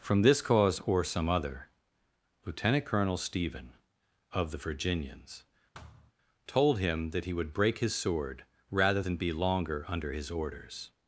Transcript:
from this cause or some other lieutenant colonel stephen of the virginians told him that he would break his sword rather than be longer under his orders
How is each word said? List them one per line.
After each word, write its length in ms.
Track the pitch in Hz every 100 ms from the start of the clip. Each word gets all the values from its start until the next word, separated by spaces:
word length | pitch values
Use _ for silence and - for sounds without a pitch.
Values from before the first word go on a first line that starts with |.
from 220 | - 101
this 180 | 110 139
cause 380 | - 113 101 - -
or 160 | 92
some 260 | 82 87 82
other 400 | 87 71 69 - _ _ _ _ _ _ _
lieutenant 420 | - - 104 139
colonel 320 | - 104 98 90
stephen 560 | - 92 82 67 62 - _ _ _ _ _
of 160 | - 82
the 80 | 76
virginians 840 | 82 73 90 85 69 - 62 - _ _ _ - - - - _ _ _
told 320 | - 127 147 113
him 340 | 92 80 82
that 120 | 90
he 80 | 90
would 220 | 85 78
break 240 | 85 104 110
his 180 | 117
sword 480 | - 101 80 67 65 - _ _
rather 320 | 98 95 98
than 160 | 90
be 160 | 87 87
longer 540 | 78 92 92 80 73 76
under 240 | 87 73
his 200 | 76 71
orders 580 | 85 78 - - - - _